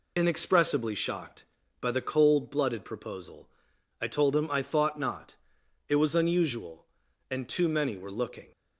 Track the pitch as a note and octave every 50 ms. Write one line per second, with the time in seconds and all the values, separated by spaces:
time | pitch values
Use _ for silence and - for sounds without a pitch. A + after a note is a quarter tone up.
0 | _ _ _ F3 F3 F3 D#3 - - - F#3 F3 D#3+ - - B2+ A2+ A2+ G#2 -
1 | - - G#2 F#2 E2+ - _ - - _ _ _ _ _ _ _ - B2 A#2+ B2+
2 | B2 - - D3+ D3+ D3+ D3+ C#3+ D3 A2+ - C#3+ C#3 B2+ A#2 G#2 - - A2+ G#2
3 | - A2 G2+ F#2+ F2 E2 D#2+ D2+ D2 _ _ _ _ _ _ _ _ _ _ _
4 | A#2 A2+ - D3 D3 C#3 C3+ D3 D3+ D3+ C#3+ C#3 C3+ - - D3+ D3+ D3+ D3+ D3
5 | C#3+ B2 G2 D#2+ - - - _ _ _ _ _ _ _ _ _ _ _ D3 D3
6 | D3+ D3 D3+ E3+ E3 E3+ E3+ F3+ E3+ C#3+ A#2+ A2+ F#2 E2+ D#2+ D#2+ _ _ _ _
7 | _ _ _ _ _ _ C3 C3 B2+ - - - F3 D#3+ D#3 D#3 D3 C3 G#2 F#2
8 | F#2 G2+ G2 A2 B2 A2 - - F#2+ - _ _ _ _ _